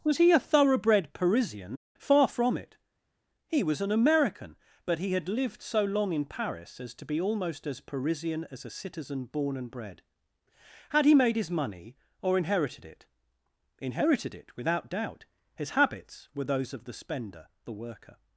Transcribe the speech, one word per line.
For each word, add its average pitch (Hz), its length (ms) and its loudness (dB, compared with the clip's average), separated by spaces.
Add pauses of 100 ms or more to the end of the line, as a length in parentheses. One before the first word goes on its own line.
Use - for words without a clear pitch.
"Was 302 140 2
he 349 140 8
a 320 80 8
thoroughbred 226 720 4
Parisian?" 135 640 0 (200)
"Far 285 320 4
from 240 300 0
it. - 200 -12 (680)
He 294 160 2
was 151 200 0
an 196 100 0
American, 220 640 2 (300)
but 165 120 0
he 185 140 -2
had 175 160 -2
lived 240 320 -2
so 208 240 0
long 202 300 0
in 147 100 0
Paris 139 560 -8
as 123 140 -10
to - 100 -16
be 151 160 -2
almost 185 460 -4
as 135 140 -6
Parisian 156 680 -4
as 127 140 -12
a 117 60 -10
citizen 139 560 -8
born 143 320 -4
and 123 120 -8
bred." 110 300 -12 (920)
"Had 294 140 2
he 302 100 8
made 240 220 4
his 170 140 -2
money, 113 460 -4 (260)
or 185 160 2
inherited 165 480 -2
it?" - 200 -20 (760)
"Inherited 139 540 0
it, - 220 -18
without 151 340 -4
doubt. 185 360 -8 (300)
His 147 140 -8
habits - 640 -2
were 139 100 -6
those 131 280 -2
of 110 120 -12
the 123 100 -12
spender, 107 540 -10 (180)
the 117 80 -10
worker. 113 420 -12 (200)